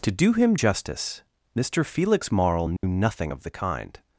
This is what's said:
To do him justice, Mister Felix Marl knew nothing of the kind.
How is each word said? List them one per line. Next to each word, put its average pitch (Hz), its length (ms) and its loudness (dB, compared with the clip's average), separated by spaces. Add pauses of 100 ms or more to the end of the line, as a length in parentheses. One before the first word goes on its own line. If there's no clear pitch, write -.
To 110 100 0
do 170 220 2
him 226 240 4
justice, - 680 -2 (320)
Mister 127 280 0
Felix 185 480 0
Marl 85 380 2
knew 87 200 -2
nothing 92 460 0
of 69 140 -10
the 76 60 -8
kind. 71 460 -6 (220)